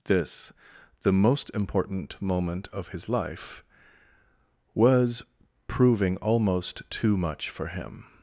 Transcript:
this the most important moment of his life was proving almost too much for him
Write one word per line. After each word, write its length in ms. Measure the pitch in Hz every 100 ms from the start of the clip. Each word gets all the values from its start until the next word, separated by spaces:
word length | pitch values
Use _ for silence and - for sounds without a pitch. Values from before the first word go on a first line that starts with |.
this 460 | - 95 80 - - _ - - - _
the 120 | 104
most 380 | 95 104 143 -
important 680 | 107 98 98 90 95 82 -
moment 480 | 95 92 87 87 -
of 200 | 98 90
his 200 | 85 90
life 560 | 117 80 80 - - _ _ _ _ _ _ _ _ _ _ _
was 500 | 110 120 127 123 113 - _ _ _ -
proving 500 | - 123 110 95 90
almost 720 | 110 117 104 92 - - -
too 280 | - 110 98
much 320 | 85 73 -
for 160 | - 80
him 420 | 90 57 92 - _